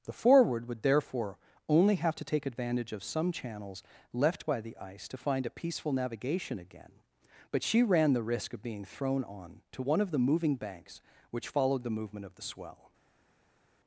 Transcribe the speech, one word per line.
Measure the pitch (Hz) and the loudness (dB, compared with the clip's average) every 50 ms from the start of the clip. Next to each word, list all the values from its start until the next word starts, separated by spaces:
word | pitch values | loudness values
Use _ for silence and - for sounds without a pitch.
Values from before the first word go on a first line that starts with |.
| _ | _
The | - - | -12 -12
Forward | - - 233 269 269 233 147 123 117 117 | 2 6 8 10 10 8 6 2 -2 -4
would | 120 120 113 | -6 -8 0
therefore | - 135 139 151 - - - 123 110 101 92 _ _ _ _ _ _ - | 2 4 4 4 2 0 -4 -4 -4 -4 -8 _ _ _ _ _ _ 4
only | 151 160 190 208 208 | 6 6 6 6 4
have | 147 156 165 156 | 2 0 -2 -2
to | - 147 | -2 -4
take | - 156 147 - | -2 -2 -2 -2
advantage | 139 117 - 123 120 120 123 117 107 | -2 -4 -4 -4 -2 -2 -2 -2 -4
of | 110 101 - | -8 -8 -8
some | - - 156 165 180 | -4 -4 -2 -2 -2
channels | 165 - - 120 110 104 104 98 95 - - - - - _ _ | -2 -4 -8 -8 -8 -8 -8 -10 -10 -12 -14 -18 -20 -20 _ _
left | - 123 135 160 - - - | -2 0 0 0 0 -2 -4
by | - 139 117 | -2 -2 -2
the | 107 113 113 | -4 -10 -12
ice | - 95 95 98 104 - | -10 -12 -12 -12 -14 -12
to | - - | -12 -12
find | - - 147 135 135 127 | -4 -2 -2 0 0 -2
a | - | -4
peaceful | _ - - 170 160 - - 156 135 | _ -6 -8 -6 -6 -4 -4 -2 -2
navigation | 131 127 127 120 107 120 131 165 185 - - 123 | -2 -2 -4 -6 -6 -4 -4 -4 -4 -4 -6 -8
again, | 95 90 92 85 82 82 - 98 _ _ _ _ _ _ _ - - - _ | -8 -8 -12 -18 -20 -20 -20 _ _ _ _ _ _ _ _ -20 -20 -12 _
but | - 131 - | -4 -2 -2
she | - - 226 247 | 2 2 2 4
ran | 214 190 160 156 151 131 | 6 6 6 6 6 4
the | 123 110 | 2 2
risk | 110 120 113 - - - | -2 -2 -2 -4 -8 -10
of | 107 107 | -8 -8
being | 120 110 101 98 | -8 -6 -6 -10
thrown | - - - 139 135 135 135 120 | -12 -8 -4 -2 -2 0 -2 -2
on | - 101 98 90 85 85 92 _ _ | -6 -10 -12 -12 -14 -16 -18 _ _
to | - - 127 | -10 -6 -2
one | 127 151 190 | 0 0 0
of | 208 185 | 0 0
the | 165 135 | 2 2
moving | 123 131 151 165 170 151 139 | 4 4 2 2 2 0 0
banks | 117 107 104 92 85 82 - - - _ _ _ _ _ _ | 0 -4 -8 -10 -12 -16 -20 -20 -20 _ _ _ _ _ _
which | - 117 - - | -8 -8 -8 -2
followed | - 147 135 135 139 127 120 | 0 2 2 2 0 0 -2
the | 120 | -4
movement | 110 110 110 101 101 107 101 | -4 -4 -4 -6 -8 -10 -12
of | 92 _ | -12 _
the | - | -14
swell. | - - - - 90 80 76 _ _ - _ _ _ _ _ _ _ _ _ _ _ _ _ _ _ _ _ _ _ | -14 -14 -12 -12 -14 -14 -14 _ _ -20 _ _ _ _ _ _ _ _ _ _ _ _ _ _ _ _ _ _ _